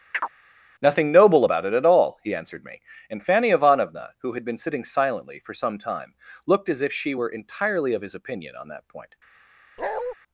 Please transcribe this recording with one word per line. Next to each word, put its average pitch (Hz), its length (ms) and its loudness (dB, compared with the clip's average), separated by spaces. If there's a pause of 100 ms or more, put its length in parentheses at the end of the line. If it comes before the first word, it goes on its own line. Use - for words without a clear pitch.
(800)
Nothing 147 300 4
noble 170 320 8
about 87 220 2
it 98 80 -2
at 131 140 0
all!" 156 380 4
he 101 120 -4
answered 80 300 -12
me. - 160 -20 (280)
And 104 140 -12
Fanny 220 280 2
Ivanovna, 135 640 2
who 123 160 -8
had 120 100 -10
been 117 140 -8
sitting 143 260 -8
silently 87 560 -4
for - 140 -16
some 107 240 -6
time, 90 380 -10 (320)
looked 196 200 0
as 135 140 -4
if 139 100 -2
she 139 240 -6
were 120 160 -4
entirely 143 640 -4
of 104 80 -4
his 98 140 -12
opinion 90 400 -12
on 71 140 -16
that 73 200 -18
point. - 260 -20 (1200)